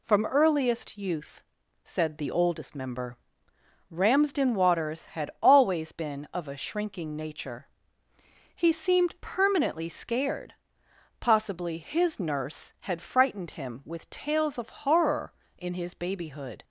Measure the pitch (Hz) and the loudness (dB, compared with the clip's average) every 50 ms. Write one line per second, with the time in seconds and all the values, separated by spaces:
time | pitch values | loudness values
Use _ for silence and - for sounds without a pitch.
0 | _ - 214 202 220 - 247 285 311 320 302 294 262 240 233 226 - - - 208 | _ 2 2 2 2 2 4 4 4 4 4 4 2 0 0 -2 -6 -14 -12 -6
1 | 202 190 170 151 - - - - _ _ _ _ _ _ _ _ _ - - - | -2 -2 -2 -2 -4 -12 -20 -20 _ _ _ _ _ _ _ _ _ -8 -2 -2
2 | 165 160 151 - 151 131 - 170 175 175 165 - - - - 139 131 127 120 127 | -2 -2 -2 -4 -6 -2 2 2 2 2 0 -2 -10 -10 -8 -8 -6 -6 -4 -6
3 | 123 123 120 _ _ _ _ _ _ _ _ _ _ _ _ _ _ _ 165 165 | -6 -8 -8 _ _ _ _ _ _ _ _ _ _ _ _ _ _ _ -4 0
4 | 185 214 254 294 294 285 - 285 269 254 233 196 185 180 175 170 156 151 156 - | 2 4 4 4 2 2 0 0 0 0 2 4 4 4 4 2 0 -4 -6 -8
5 | - - - 165 151 - - _ - 247 285 285 254 196 185 165 160 - - - | -12 -10 -6 -6 -6 -6 -6 _ 6 8 8 8 8 6 0 -2 -4 -6 -6 -6
6 | 160 147 143 139 147 - - 185 156 147 139 139 - - - 214 214 208 - 185 | -6 -6 -6 -8 -10 -6 -6 -6 -6 -6 -8 -8 -8 -6 -4 -4 -4 -4 -6 -6
7 | 165 156 151 151 156 156 147 - - 139 120 123 - _ _ _ _ _ _ _ | -6 -6 -4 -6 -6 -6 -8 -8 -8 -8 -10 -10 -12 _ _ _ _ _ _ _
8 | _ _ _ _ _ _ _ _ _ _ _ - - 339 320 - - - 359 359 | _ _ _ _ _ _ _ _ _ _ _ 2 2 2 2 2 2 2 4 4
9 | 359 339 - _ - - - - 381 403 403 370 254 175 - 160 165 170 - - | 4 2 0 _ -14 -10 -2 0 2 2 4 2 2 0 -2 -4 -6 -8 -8 -10
10 | - - 233 247 285 262 156 95 60 - - _ _ _ _ _ _ _ _ _ | -6 -2 -2 0 0 -2 -2 -4 -8 -14 -20 _ _ _ _ _ _ _ _ _
11 | _ _ _ _ - 240 220 214 - - 190 165 180 170 160 165 - - - 330 | _ _ _ _ 4 4 4 4 4 -4 -6 -4 -4 -4 -4 -6 -8 -2 0 2
12 | 359 339 - - 180 156 147 139 127 147 - - - - _ _ - - 180 165 | 2 2 0 -2 -2 -2 0 -2 -2 -4 -6 -10 -14 -16 _ _ -4 -4 -4 -4
13 | - - - 254 262 269 - 202 175 165 - - 139 123 117 135 139 - 170 165 | -6 0 4 4 4 4 2 -8 -8 -8 -8 -8 -6 -6 -8 -10 -10 -10 -10 -10
14 | - _ - - - 294 302 311 311 302 254 - 214 - - - - 269 311 349 | -8 _ -12 -8 -4 -2 0 0 0 0 -2 -6 -10 -10 -14 -6 0 2 4 4
15 | 330 208 147 120 76 - _ _ _ _ _ _ 180 180 175 180 175 175 - _ | 4 2 2 0 -4 -8 _ _ _ _ _ _ -6 -6 -4 -4 -6 -6 -6 _
16 | 175 180 196 175 170 156 131 151 139 127 101 - - _ | -4 -4 -4 -4 -6 -8 -8 -8 -8 -8 -10 -12 -14 _